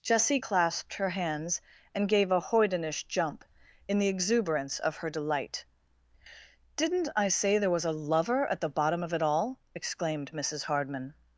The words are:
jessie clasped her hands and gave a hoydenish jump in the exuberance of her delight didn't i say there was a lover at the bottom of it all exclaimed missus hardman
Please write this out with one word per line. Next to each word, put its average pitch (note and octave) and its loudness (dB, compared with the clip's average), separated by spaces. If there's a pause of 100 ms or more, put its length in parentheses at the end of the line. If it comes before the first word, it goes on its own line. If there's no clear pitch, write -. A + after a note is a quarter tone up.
jessie A#3 2
clasped E3+ 0
her G3 -2
hands E3+ -2 (320)
and G3+ 0
gave G3+ 4
a F#3 4
hoydenish F3+ 0
jump E3 -2 (440)
in G3+ 2
the G3+ 2
exuberance F3+ 0
of - -2
her D#3+ -4
delight D3 -4 (1120)
didn't E4 0
i G3+ 2
say G3+ 2
there G3 2
was E3+ 2
a E3 0
lover D#3+ 0
at - -4
the D3+ -2
bottom D#3+ 0
of E3+ -4
it D#3+ 0
all E3 0 (160)
exclaimed D#3 -4
missus D3+ -6
hardman C#3+ -4 (220)